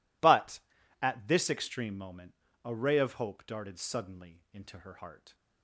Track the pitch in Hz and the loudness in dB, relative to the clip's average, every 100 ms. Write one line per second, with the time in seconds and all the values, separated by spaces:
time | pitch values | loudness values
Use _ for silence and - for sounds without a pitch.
0 | _ _ 165 123 - - _ _ _ _ | _ _ 8 8 4 -18 _ _ _ _
1 | 131 123 101 170 - 147 - - 113 98 | -2 -2 2 2 2 -2 -4 -6 -6 -6
2 | 95 90 90 _ _ _ 120 113 131 147 | -10 -14 -18 _ _ _ -8 -2 2 4
3 | 131 - 110 95 - 110 101 90 - 123 | 2 -2 -6 -6 -10 -10 -10 -10 -6 -6
4 | 95 92 87 85 _ 104 95 90 95 90 | -6 -14 -16 -20 _ -18 -16 -16 -18 -14
5 | 87 73 - _ _ _ | -14 -16 -20 _ _ _